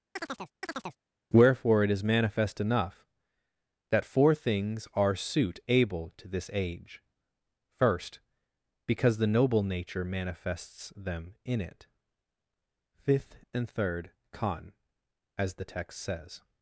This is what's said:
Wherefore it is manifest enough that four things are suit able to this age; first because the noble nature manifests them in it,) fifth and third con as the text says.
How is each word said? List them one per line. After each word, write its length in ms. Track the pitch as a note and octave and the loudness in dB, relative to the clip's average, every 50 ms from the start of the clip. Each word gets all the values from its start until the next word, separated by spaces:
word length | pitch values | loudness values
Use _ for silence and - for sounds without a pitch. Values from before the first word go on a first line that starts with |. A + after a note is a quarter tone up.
| _ _ _ F4+ F4 - C4 - F#3 - _ _ - D#4+ D#4+ - - F3+ - _ _ _ _ _ _ _ | _ _ _ -14 -10 -10 -10 -10 -12 -14 _ _ -12 -10 -10 -8 -10 -10 -12 _ _ _ _ _ _ _
Wherefore 500 | - A2+ A#2 C3 C3 - - A#2+ A2 G#2+ | 6 8 8 8 6 2 2 2 4 4
it 80 | G#2 G2+ | 4 2
is 140 | G2+ G2 G#2 | 2 0 0
manifest 560 | G#2+ A2+ A2+ A2+ G#2+ - - A2 G2+ - - | 2 2 2 2 0 0 -2 -2 -2 -2 -4
enough 460 | G#2 G#2+ A#2+ A#2 F2 G2 - _ _ _ _ _ _ _ _ _ _ _ _ _ _ _ _ _ _ _ | -2 0 0 0 -2 -4 -8 _ _ _ _ _ _ _ _ _ _ _ _ _ _ _ _ _ _ _
that 160 | - G#2+ - | 0 0 0
four 300 | - - C3 C#3 D#3 D#3 | 0 2 4 4 4 4
things 520 | D3 - B2 G#2+ G2 G2+ G#2+ A2 A2 - - | 2 0 0 0 0 0 -4 -6 -8 -10 -6
are 240 | _ G#2 G2+ G2 G2 | _ 2 2 2 2
suit 440 | F#2 - - - D#3 A#2+ F2+ - - _ | 0 -6 -2 0 0 0 0 -2 -8 _
able 440 | - B2 B2+ B2 G2+ F2+ E2 E2 E2 | 2 4 4 4 2 0 -8 -8 -10
to 180 | _ - - F#2 | _ -18 -12 -6
this 220 | F#2+ F2+ - - | -6 -6 -6 -4
age; 500 | - G2+ F#2+ F2 E2+ F2 - - - - _ _ _ _ _ _ _ _ _ _ _ _ _ _ | -4 -2 -2 -2 -6 -10 -14 -20 -20 -20 _ _ _ _ _ _ _ _ _ _ _ _ _ _
first 500 | _ _ C3 A#2 F#2 E2+ - - - - _ _ _ _ _ _ _ _ _ _ _ _ _ | _ _ 2 2 2 0 -4 -12 -18 -20 _ _ _ _ _ _ _ _ _ _ _ _ _
because 320 | - A#2+ - - B2 A2 | -4 0 2 2 2 2
the 100 | G#2+ A2 | 2 0
noble 360 | G#2+ G#2+ A#2 C3+ B2+ A#2 A2 | 2 4 2 2 4 2 2
nature 420 | G2+ F#2+ F#2 F2 F2+ - - F#2 F2+ | 0 0 -4 -4 -6 -6 -6 -6 -4
manifests 880 | F2+ F#2+ F#2+ F#2 F2+ E2+ - - F#2 F2 - - - - - - - - | -4 -4 -4 -4 -6 -8 -6 -6 -6 -6 -6 -10 -18 -18 -18 -18 -18 -16
them 400 | G#2 G2 F#2+ F2 E2+ E2+ F2 G2+ _ _ | -10 -8 -8 -6 -6 -10 -12 -18 _ _
in 160 | B2 B2+ A2+ | -6 -4 -4
it,) 260 | F2+ E2 - _ - _ _ _ _ _ _ _ _ _ _ _ _ _ _ _ _ _ _ _ _ _ _ | -4 -8 -12 _ -20 _ _ _ _ _ _ _ _ _ _ _ _ _ _ _ _ _ _ _ _ _ _
fifth 420 | _ _ - C#3 C#3 - _ - - - _ - | _ _ 0 0 0 0 _ -20 -20 -20 _ -6
and 140 | B2 A#2+ - | -6 -6 -4
third 440 | _ - G#2 F#2 E2+ E2+ E2+ F2+ _ _ _ _ | _ -4 -2 -2 -2 -6 -8 -12 _ _ _ _
con 440 | - - A#2 G2+ G2 G#2+ - - _ _ _ _ _ _ _ _ _ _ _ _ _ - | -8 -4 -4 -4 -4 -6 -10 -18 _ _ _ _ _ _ _ _ _ _ _ _ _ -6
as 160 | G2+ F#2+ - | -6 -6 -4
the 100 | - F#2+ | -10 -12
text 360 | - - F2+ F2 - - - | -10 -8 -10 -10 -10 -14 -12
says. 420 | - - F#2 D#2+ D#2 - - - _ _ _ _ | -8 -8 -8 -10 -10 -18 -20 -20 _ _ _ _